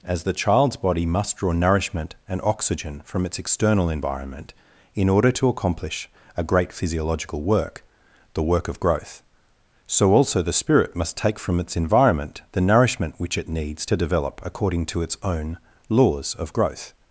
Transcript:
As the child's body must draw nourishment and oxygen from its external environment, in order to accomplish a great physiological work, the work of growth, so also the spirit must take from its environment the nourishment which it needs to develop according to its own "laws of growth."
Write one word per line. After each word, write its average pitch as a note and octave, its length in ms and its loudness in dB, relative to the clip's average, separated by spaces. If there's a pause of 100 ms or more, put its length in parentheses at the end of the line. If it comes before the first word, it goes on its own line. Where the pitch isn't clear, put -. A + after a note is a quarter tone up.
As F2+ 200 -4
the F#2+ 100 -2
child's A#2+ 460 2
body F2 260 0
must F2+ 320 -2
draw F#2 160 -2
nourishment F2 640 0 (100)
and F#2+ 160 -4
oxygen E2 640 -4
from F2+ 220 -4
its - 120 -8
external G2 520 0
environment, C#2 640 -6 (400)
in F#2+ 160 2
order G#2 220 4
to C3 160 0
accomplish - 640 -4 (280)
a F2 60 -2
great F2+ 280 2
physiological D#2+ 720 -4
work, G2 420 -2 (500)
the E2 80 -2
work E2 260 2
of - 120 -8
growth, - 420 -2 (640)
so G2 280 4
also B2 260 4
the E2+ 120 -2
spirit - 440 2
must E2+ 220 -4
take G#2+ 200 0
from F2 200 0
its - 180 -4
environment E2 680 2 (100)
the F#2 100 0
nourishment G#2 560 2
which F2 180 -6
it E2+ 120 -6
needs D2+ 380 -6
to G#2 120 0
develop E2 460 -2
according F2 420 -2
to - 160 -4
its D#2+ 220 -6
own E2 340 -4 (320)
"laws G#2 460 2
of D#2 180 -8
growth." E2+ 400 -4 (180)